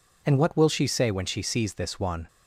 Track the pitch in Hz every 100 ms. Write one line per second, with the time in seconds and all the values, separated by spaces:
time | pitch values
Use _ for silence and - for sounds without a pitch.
0 | _ _ - 135 170 - 156 - 135 -
1 | 120 95 92 - - 123 107 - 87 -
2 | 95 82 80 _